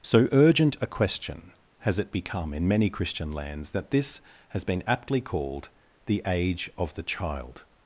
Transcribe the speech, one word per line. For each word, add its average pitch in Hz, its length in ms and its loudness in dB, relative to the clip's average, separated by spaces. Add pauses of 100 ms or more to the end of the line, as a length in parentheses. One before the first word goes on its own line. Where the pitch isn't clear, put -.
So 113 300 6
urgent 151 500 6
a - 60 -2
question - 640 -4 (260)
has 98 200 0
it 101 120 -4
become 85 420 -4
in 80 140 0
many 104 220 4
Christian 80 420 -4
lands 73 400 -8
that - 200 -6
this 139 300 0 (280)
has - 140 -4
been 92 240 -2
aptly 123 340 0
called 71 480 -6 (380)
"the 101 180 0
age 90 500 0
of 85 200 -4
the 78 80 -8
child." 69 640 -8 (200)